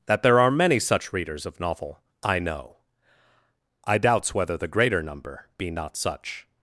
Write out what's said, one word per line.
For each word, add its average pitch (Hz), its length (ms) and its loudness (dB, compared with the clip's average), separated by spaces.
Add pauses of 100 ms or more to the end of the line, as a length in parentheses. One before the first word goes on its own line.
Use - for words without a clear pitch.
That 107 180 2
there 123 160 6
are 127 120 6
many 156 280 2
such - 340 0
readers 80 320 -6
of - 140 -10
novel 80 400 -6 (240)
I 95 160 2
know. 78 380 -6 (1080)
I 104 120 2
doubts 113 380 2
whether 87 220 -2
the 85 100 -6
greater 104 340 0
number 71 560 -12
be 90 140 -6
not 82 260 -8
such. - 520 -8 (140)